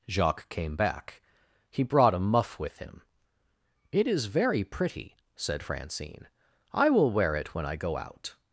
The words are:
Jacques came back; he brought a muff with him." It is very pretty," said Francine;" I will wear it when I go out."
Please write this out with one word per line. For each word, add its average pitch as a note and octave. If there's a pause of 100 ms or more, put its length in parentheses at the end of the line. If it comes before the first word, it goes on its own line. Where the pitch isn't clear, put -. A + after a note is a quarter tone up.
Jacques F2
came D#2
back; - (480)
he -
brought B2+
a F2+
muff G#2+
with -
him." - (920)
It G#3+
is E3+
very C#3+
pretty," - (200)
said D2+
Francine;" - (440)
I D4
will E3+
wear F#2
it D2
when E2
I D#2
go D#2+
out." - (180)